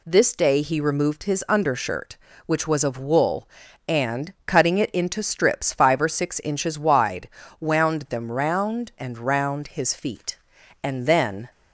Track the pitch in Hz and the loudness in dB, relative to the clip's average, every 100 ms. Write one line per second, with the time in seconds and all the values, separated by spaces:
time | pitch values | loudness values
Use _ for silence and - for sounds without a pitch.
0 | - 180 165 - 156 139 147 156 147 143 | 4 4 4 2 4 4 2 0 0 2
1 | 147 151 202 190 - 208 160 127 - 80 | 0 0 -4 -4 0 0 0 -2 -4 -6
2 | - - _ - - 151 - 147 143 127 | -8 -20 _ -20 -4 -4 0 0 0 -4
3 | 135 160 110 78 _ - - - - 160 | 2 4 4 0 _ -20 -20 -14 -2 0
4 | 120 120 165 - - 175 165 185 214 180 | 0 -4 -8 -10 2 4 6 2 0 0
5 | 175 - 214 - 160 - - - 135 135 | -2 -4 -6 0 0 0 -8 2 4 4
6 | 156 - 180 - - 143 170 147 151 139 | 0 -2 -6 -6 -6 -4 -4 -2 2 2
7 | 107 92 - - - - 156 156 160 156 | 2 -4 -14 -20 -20 -8 -2 2 2 0
8 | 139 117 117 120 151 180 208 233 233 _ | -4 -6 -4 -2 -2 -2 -2 -6 -10 _
9 | 131 117 120 139 143 143 147 - 127 - | -10 -6 0 0 0 -4 -8 -6 -6 -4
10 | 143 104 - - _ _ - _ 143 131 | -8 -8 -12 -14 _ _ -20 _ -6 -4
11 | 123 165 117 98 120 _ _ | 2 2 2 -4 -14 _ _